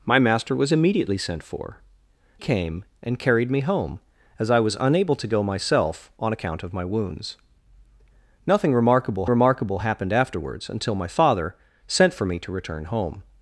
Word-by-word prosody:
My 120 +3 +6
master 115 +1 +2
was 140 +3 +1
immediately 160 - +3
sent 85 -4 -5
for. - - -11 0.6
Came 85 +1 -3 0.2
and 120 +1 -4
carried 120 0 +2
me 140 - +2
home, 195 +6 -2 0.4
as 110 +2 -2
I 120 -1 +6
was 110 -2 +1
unable 145 +3 +3
to 115 - -7
go 105 -2 +1
myself 100 0 -1
on 110 0 -2
account 85 -7 -6
of 90 +2 -10
my 90 -2 -5
wounds. 100 0 -5 1.1
Nothing 185 -6 +3
remarkable 120 -4 +3
remarkable 120 -5 +3
happened 105 -2 -2
afterwards 130 +2 -2
until - - -3
my - - -4
father - - +2 0.3
sent 185 -1 +5
for 105 - -3
me 90 -2 -3
to 90 - -11
return 85 -4 -7
home. 110 +1 -5
115 Hz, 165 wpm, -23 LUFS, 95-130 Hz, 1.1 s, My